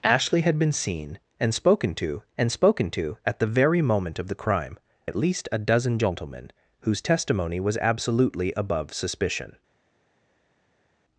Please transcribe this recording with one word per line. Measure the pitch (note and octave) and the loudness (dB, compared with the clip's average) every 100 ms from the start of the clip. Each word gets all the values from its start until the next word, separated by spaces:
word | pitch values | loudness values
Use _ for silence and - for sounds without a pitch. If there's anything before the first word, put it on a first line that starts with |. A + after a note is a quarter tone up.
Ashley | A2 B2 - E3+ | 4 2 4 2
had | E3+ D3+ | 2 2
been | D#3 | 0
seen | D3 - E2 D2 - _ _ | 0 -4 -6 -8 -12 _ _
and | A#2 | -2
spoken | - E3+ G#3 G2+ | 2 4 4 2
to | D#2 E2+ D2 _ - | -2 -4 -4 _ -2
and | A#2+ | -2
spoken | - F#3+ A3 F#2 | 4 4 4 -2
to | - D#2 - | -2 -4 -4
at | - - | -6 -2
the | A2 | 0
very | A#2+ C#3+ F3 | 2 4 4
moment | C#3 G#2 F2 - | 2 2 0 -6
of | F2+ | -8
the | |
crime | G2 - F#2+ C2 - _ _ | -4 0 0 -2 -14 _ _
at | - | -8
least | - E3 F3+ - | -2 -2 -2 -4
a | A2 | -4
dozen | G#2+ A#2 B2 A2+ | 2 2 2 0
gentlemen | G#2+ E2+ D2 B1 C2 _ _ _ | 0 -2 -10 -12 -16 _ _ _
whose | - G#2 | -2 -2
testimony | - E3 - G#2 E2+ F2+ | 0 0 2 0 0 -2
was | G2 A2 | -2 0
absolutely | A#2 A2+ - A#2 C3 E2 F#2 - | -2 -2 0 2 2 2 -2 -2
above | G2 E2 D2+ | -2 -4 -4
suspicion. | - F2+ - F2 - - - _ _ _ _ _ _ _ _ _ _ _ _ _ _ _ | -6 -8 -2 -4 -4 -10 -16 _ _ _ _ _ _ _ _ _ _ _ _ _ _ _